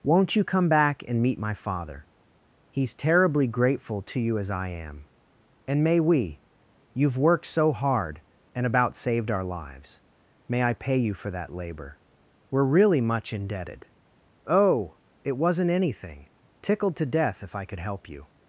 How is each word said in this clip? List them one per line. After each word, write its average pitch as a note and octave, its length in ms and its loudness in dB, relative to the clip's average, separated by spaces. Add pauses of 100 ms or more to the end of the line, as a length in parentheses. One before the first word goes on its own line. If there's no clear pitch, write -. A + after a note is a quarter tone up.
"Won't F#3 320 4
you G#3+ 80 4
come F3+ 280 2
back D3+ 360 2
and A#2 160 0
meet B2 160 2
my G#2+ 140 -4
father? E2+ 560 -8 (640)
He's C3 240 -4
terribly D#3 520 2
grateful A#2+ 580 -2
to - 160 -6
you A2+ 180 0
as G2 120 -4
I F#2 180 -4
am. D#2 420 -12 (580)
And C#3+ 160 2
may E3+ 160 4
we C#3 420 0 (520)
You've C3 240 2
worked E3 280 4
so D#3 280 2
hard, G2+ 480 -2 (320)
and B2 120 -2
about B2 300 2
saved A#2 340 -2
our F#2+ 140 -2
lives. D2+ 560 -10 (480)
May B2 160 0
I A#2+ 80 2
pay C3 240 -2
you A#2 160 2
for G2+ 180 -8
that F2 220 -8
labor? D#2+ 480 -10 (500)
We're C#3 280 4
really F#3+ 240 6
much A2+ 320 -2
indebted" G2 540 -8 (580)
"Oh, D#3+ 500 2 (260)
it C3+ 140 -4
wasn't E3+ 340 0
anything. G#2 600 -4 (320)
Tickled G3+ 340 0
to D#3 100 -2
death C3 360 -2
if G2 120 -14
I G2 120 -8
could F#2 140 -10
help G2 280 -8
you." C#2+ 220 -16 (200)